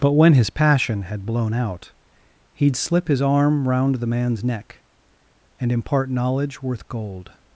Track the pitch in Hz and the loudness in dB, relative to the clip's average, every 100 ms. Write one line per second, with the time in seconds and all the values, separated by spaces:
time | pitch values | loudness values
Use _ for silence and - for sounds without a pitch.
0 | 143 147 165 139 110 - 151 139 - 104 | 2 6 6 6 4 2 2 2 0 -4
1 | 95 107 98 117 110 117 117 87 - _ | -4 -8 -4 -2 -2 -2 -4 -8 -14 _
2 | _ _ _ _ _ - 143 127 - 175 | _ _ _ _ _ 0 0 0 -2 -2
3 | 175 135 139 143 147 151 131 127 135 127 | 0 0 2 2 2 0 0 0 0 0
4 | 117 120 123 113 123 113 - - _ _ | -2 -2 -2 -2 -2 -4 -10 -20 _ _
5 | _ _ _ _ _ _ 120 120 - 139 | _ _ _ _ _ _ -2 -2 -2 -2
6 | 131 127 127 131 143 - 131 123 - 117 | -2 -2 -2 -2 -4 -6 -8 -8 -8 -10
7 | 107 92 90 _ _ | -8 -12 -16 _ _